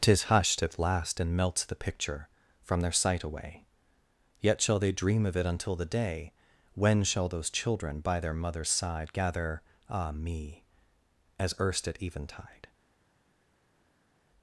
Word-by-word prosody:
'Tis -, -, +7 dB
hushed -, -, +5 dB
at -, -, -2 dB
last 85 Hz, 0 st, 0 dB
And 85 Hz, -1 st, 0 dB
melts 90 Hz, -1 st, +2 dB
the -, -, -8 dB
picture 75 Hz, 0 st, -5 dB, 0.3 s
from 90 Hz, -2 st, 0 dB
their 85 Hz, -1 st, 0 dB
sight 90 Hz, +1 st, +3 dB
away, 75 Hz, -1 st, -10 dB, 0.7 s
Yet 105 Hz, +1 st, +3 dB
shall 110 Hz, -3 st, +4 dB
they 100 Hz, -1 st, +2 dB
dream 100 Hz, +3 st, +2 dB
of 90 Hz, -1 st, -2 dB
it 90 Hz, -, +1 dB
until 90 Hz, +2 st, -2 dB
the 85 Hz, 0 st, -4 dB
day! 85 Hz, -4 st, -3 dB, 0.4 s
When 105 Hz, +1 st, +4 dB
shall 90 Hz, -1 st, +2 dB
those 85 Hz, -2 st, -3 dB
children 80 Hz, -11 st, -2 dB
by 85 Hz, +3 st, -1 dB
their 85 Hz, -2 st, -3 dB
mother's 80 Hz, -1 st, -4 dB
side 80 Hz, -4 st, 0 dB
Gather, 85 Hz, -4 st, -2 dB, 0.3 s
ah 80 Hz, -4 st, -4 dB
me! 80 Hz, +1 st, -8 dB, 0.7 s
as 95 Hz, -3 st, -1 dB
erst 95 Hz, -2 st, 0 dB
at 85 Hz, +5 st, -6 dB
eventide? 80 Hz, -6 st, -11 dB
85 Hz, 150 wpm, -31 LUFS, 80-95 Hz, 0.7 s, Tis